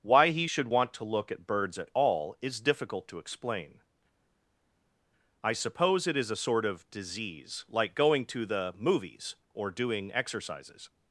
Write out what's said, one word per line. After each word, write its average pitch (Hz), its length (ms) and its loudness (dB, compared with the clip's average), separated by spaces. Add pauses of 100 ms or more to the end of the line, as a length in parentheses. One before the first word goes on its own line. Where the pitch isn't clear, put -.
Why 139 300 8
he 165 160 0
should 135 240 0
want 123 260 2
to - 100 -8
look 107 280 -2
at 87 140 -8
birds 98 300 0
at 87 160 -10
all 101 480 0
is 123 200 -6
difficult 113 480 -2
to 92 100 -12
explain. 95 640 -6 (1600)
I 110 100 2
suppose 175 520 2
it 156 100 0
is 123 140 0
a 110 60 -2
sort 113 280 0
of 98 280 -4
disease, 92 760 -10
like 110 280 -2
going 143 320 4
to 117 180 -4
the 95 320 -2
"movies" 107 580 -2 (200)
or 101 160 -2
doing 104 420 -4
exercises. - 760 -8 (180)